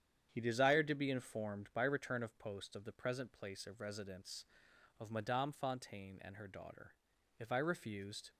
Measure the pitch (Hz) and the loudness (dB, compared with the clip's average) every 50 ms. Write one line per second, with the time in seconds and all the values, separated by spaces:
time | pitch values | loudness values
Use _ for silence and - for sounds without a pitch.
0 | _ _ _ _ _ _ - 123 113 120 113 117 131 135 147 156 151 143 147 139 | _ _ _ _ _ _ -6 0 0 2 6 8 8 10 10 8 6 4 2 2
1 | 143 135 135 127 - - - 113 107 104 101 101 104 - _ 117 123 139 143 139 | 2 2 2 0 -2 -2 -2 -2 0 0 -2 -4 -6 -2 _ 2 4 4 4 2
2 | - - 127 120 120 110 _ _ - 110 101 98 - - - 104 98 110 - - | 0 -2 0 0 0 -2 _ _ -6 -6 -6 -6 -8 -8 -8 -8 -8 -8 -10 -4
3 | - 127 123 131 131 107 - - - 101 98 - - 101 95 - 107 104 104 107 | -2 -2 -2 -2 -4 -8 -10 -10 -8 -8 -6 -8 -8 -10 -8 -6 -6 -4 -4 -4
4 | 101 98 92 92 95 - - - - _ - - - - - - - - _ _ | -6 -6 -8 -10 -10 -10 -10 -10 -12 _ -20 -20 -20 -20 -20 -20 -20 -20 _ _
5 | 117 107 113 110 104 123 123 127 139 147 143 - - 135 127 127 - - - 101 | -8 -2 -2 -2 2 2 2 2 2 0 -2 -2 0 0 0 -2 -6 -8 -8 -8
6 | 95 95 95 - - 92 98 104 104 95 92 90 85 82 82 - - - - _ | -8 -10 -10 -10 -10 -10 -10 -10 -10 -10 -10 -10 -10 -10 -12 -14 -16 -18 -20 _
7 | _ _ _ _ _ _ _ _ 120 107 123 127 151 165 175 - - 113 104 101 | _ _ _ _ _ _ _ _ -2 2 4 4 4 4 0 0 -2 -4 -4 -2
8 | 98 101 104 - - - _ | -4 -6 -6 -8 -10 -10 _